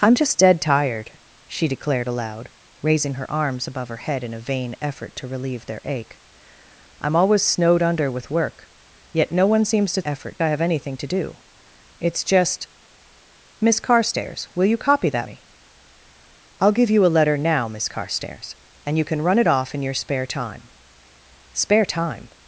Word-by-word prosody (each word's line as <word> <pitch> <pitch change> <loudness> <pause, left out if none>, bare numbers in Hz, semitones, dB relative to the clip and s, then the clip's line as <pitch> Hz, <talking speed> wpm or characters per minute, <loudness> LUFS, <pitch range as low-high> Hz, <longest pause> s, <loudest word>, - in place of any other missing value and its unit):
"I'm 225 +4 +8
just 290 +2 +2
dead 185 -2 +8
tired," 140 -7 +1 0.4
she 160 - -1
declared 135 -2 -2
aloud, 115 -1 -6 0.3
raising 150 -2 +1
her 130 0 -8
arms 140 -4 -2
above 130 -1 -7
her 115 -1 -9
head 135 0 -4
in 115 -1 -7
a 115 - -9
vain 125 0 -4
effort 145 -2 -7
to 130 - -7
relieve 130 -2 -7
their 110 -1 -8
ache. 125 -6 -7 0.8
"I'm 150 +2 -1
always 195 +4 +5
snowed 175 -2 +4
under 165 -4 +1
with 125 +1 -8
work, 165 +1 -2 0.4
yet 160 -1 +1
no 180 +2 +4
one 220 +2 +4
seems 205 -3 +1
to 190 - 0
effort 145 +4 -7
I 165 - +3
have 150 0 -1
anything 155 -5 -1
to 135 - -7
do. 185 +2 -3 0.6
It's 170 0 -1
just: 185 -2 +2 0.9
'Miss 225 0 +4
Carstairs, 235 -1 +1
will 185 +2 +3
you 225 +3 +3
copy 285 +4 +3
that - - -3
me?' - - -15 1.2
'I'll 200 +2 +6
give 235 +1 +3
you 215 -2 +6
a 175 -2 +4
letter 150 -2 +4
now, 145 -5 +1
Miss 110 0 -4
Carstairs, - - -6 0.3
and 145 +1 -2
you 160 -1 +1
can 155 -1 -3
run 185 +6 +4
it 235 - +4
off 130 -1 +2
in 145 - -4
your 135 0 -3
spare 130 -1 -2
time.' - - -7 0.8
Spare 210 +1 +3
time! 165 -3 -4
155 Hz, 180 wpm, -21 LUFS, 130-185 Hz, 1.2 s, I'm